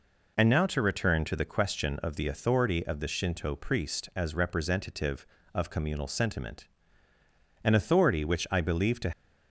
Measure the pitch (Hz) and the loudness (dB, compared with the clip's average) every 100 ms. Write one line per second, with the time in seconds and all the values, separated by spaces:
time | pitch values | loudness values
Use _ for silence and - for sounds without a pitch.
0 | _ _ _ - 113 139 190 - 104 - | _ _ _ 4 6 6 2 2 0 2
1 | 95 80 78 78 80 - 101 - 73 71 | 2 4 2 -2 -2 0 -2 0 -2 -2
2 | 78 73 73 69 117 127 123 85 - 76 | -4 -2 -4 -2 0 2 2 0 -2 -4
3 | 78 - 90 85 78 71 - 131 73 - | -4 -2 -4 -2 -4 -6 -4 -4 -4 -8
4 | - - 82 78 87 85 78 92 - - | -8 -4 -4 0 0 0 -2 -2 -4 -6
5 | 76 69 - _ _ 101 82 - 78 76 | -4 -4 -12 _ _ -6 -4 -4 -2 -4
6 | 71 - 113 - 57 - - _ _ _ | -6 -4 -4 -4 -10 -12 -20 _ _ _
7 | _ _ _ _ _ _ 113 107 - 175 | _ _ _ _ _ _ 2 2 4 4
8 | 165 82 76 85 - 95 82 85 104 120 | 4 2 0 -2 0 0 0 2 0 0
9 | 92 - _ _ _ | -4 -6 _ _ _